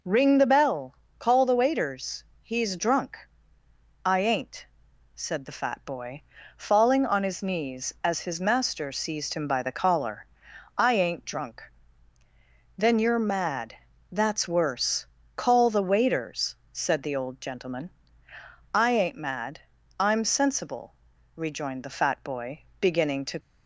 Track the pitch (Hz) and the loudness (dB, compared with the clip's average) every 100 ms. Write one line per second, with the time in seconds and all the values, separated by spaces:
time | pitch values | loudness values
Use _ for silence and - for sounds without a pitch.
0 | 180 214 277 277 262 269 294 160 131 _ | 0 4 6 6 6 6 4 0 -6 _
1 | _ _ 233 254 254 247 262 285 147 131 | _ _ 4 4 6 4 2 2 -2 -4
2 | - - _ _ _ 233 220 180 214 262 | -10 -12 _ _ _ -2 -2 -2 0 0
3 | 165 - - _ _ _ _ _ _ _ | -2 -14 -20 _ _ _ _ _ _ _
4 | 185 185 208 208 - - - _ _ _ | 0 2 2 0 -4 -16 -20 _ _ _
5 | _ - - 156 135 - 131 120 - 131 | _ -14 -6 -6 -6 -8 -8 -8 -10 -10
6 | 120 143 _ - - - - 208 233 269 | -10 -12 _ -20 -20 -18 4 6 6 4
7 | 269 202 196 180 190 180 139 131 - - | 2 0 0 -4 -4 -4 -4 -8 -10 -4
8 | 175 165 - 165 185 247 254 - 143 - | -2 -2 -4 -2 0 0 -2 -6 -8 -6
9 | - 151 - 160 147 131 127 - 190 170 | -6 -6 -6 -6 -2 -2 -2 0 2 2
10 | 120 104 - _ - - - - 240 226 | 0 -8 -18 _ -20 -20 -8 0 2 4
11 | 175 165 - 147 131 - - _ - _ | 0 -2 -8 -8 -8 -14 -20 _ -20 _
12 | _ _ _ _ _ _ _ - 220 226 | _ _ _ _ _ _ _ 0 2 4
13 | 226 233 214 196 175 131 113 - _ _ | 2 0 0 -2 -2 -4 -8 -14 _ _
14 | _ 185 214 208 - 175 156 123 - - | _ -2 0 0 -2 0 0 -2 -4 -4
15 | - _ _ - - 247 240 208 185 202 | -8 _ _ -4 4 4 6 2 2 2
16 | 254 147 107 - - - _ - - 156 | 2 0 -4 -6 -8 -8 _ -8 -2 -2
17 | 147 139 131 127 147 123 131 127 170 _ | 0 -4 -4 -8 -10 -8 -8 -8 -10 _
18 | _ _ _ - - - _ 208 233 233 | _ _ _ -20 -20 -20 _ 2 2 2
19 | 175 - 147 127 120 160 _ _ _ - | 0 -2 -6 -6 -8 -10 _ _ _ 0
20 | 202 220 220 - 277 - 156 120 101 _ | 2 2 0 2 2 0 -8 -10 -12 _
21 | _ _ _ - 160 147 143 131 135 - | _ _ _ -6 -6 -4 -6 -6 -10 0
22 | 147 - - 127 120 156 _ _ 190 160 | 0 0 -6 -6 -8 -10 _ _ 0 2
23 | 151 139 135 - _ _ | 0 -2 -6 -10 _ _